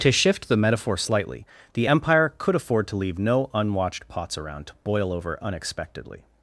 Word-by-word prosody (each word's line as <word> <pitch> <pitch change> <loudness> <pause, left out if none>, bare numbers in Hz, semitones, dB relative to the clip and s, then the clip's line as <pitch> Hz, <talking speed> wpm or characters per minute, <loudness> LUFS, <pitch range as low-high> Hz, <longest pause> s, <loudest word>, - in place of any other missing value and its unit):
To 140 - +6
shift 195 +9 +4
the 120 - +3
metaphor 110 0 +2
slightly, 65 -1 -1 0.3
the 120 0 +1
Empire 160 +2 +5
could 195 -2 +1
afford 115 - 0
to - - -8
leave 95 -2 -3
no 125 +6 +2
unwatched 100 -4 -2
pots - - -6
around 75 -1 -10
to - - -15
boil 105 -2 0
over 85 -3 -5
unexpectedly. - - -8
105 Hz, 175 wpm, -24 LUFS, 90-135 Hz, 0.3 s, To